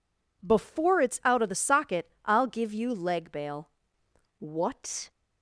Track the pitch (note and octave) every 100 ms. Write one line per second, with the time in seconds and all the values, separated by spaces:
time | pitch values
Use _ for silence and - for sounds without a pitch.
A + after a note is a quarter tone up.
0 | _ _ _ _ F3+ G#3+ - - E4+ F#4+
1 | B3+ - C4 B3 A3 F#3+ - C#4 D4 F3
2 | - _ - G#3+ C4 A3+ A3+ G#3+ A#3+ A3
3 | F3 F3 D#3+ D3 D3 D3 D#3+ _ _ _
4 | _ _ _ _ D#3 D#3+ F#3 C4+ - -
5 | - _ _ _